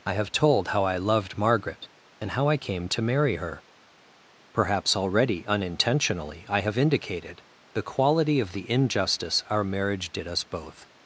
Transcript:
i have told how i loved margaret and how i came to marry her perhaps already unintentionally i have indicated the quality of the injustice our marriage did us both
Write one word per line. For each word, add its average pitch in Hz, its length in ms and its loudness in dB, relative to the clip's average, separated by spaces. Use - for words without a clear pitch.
i 98 80 -2
have 104 180 -2
told 131 380 4
how 101 140 2
i 92 140 0
loved 101 400 0
margaret 104 520 0
and 101 120 -4
how 139 160 0
i 151 100 2
came 90 320 -4
to - 120 -2
marry 123 340 2
her 80 280 -8
perhaps 104 420 2
already 98 520 2
unintentionally 104 1000 0
i 101 120 2
have 101 160 -2
indicated 101 680 -2
the 110 80 -2
quality 151 580 2
of 98 120 -2
the 92 180 -8
injustice 110 800 0
our 107 140 2
marriage 98 480 -2
did 85 160 -6
us 85 160 -4
both 80 440 -12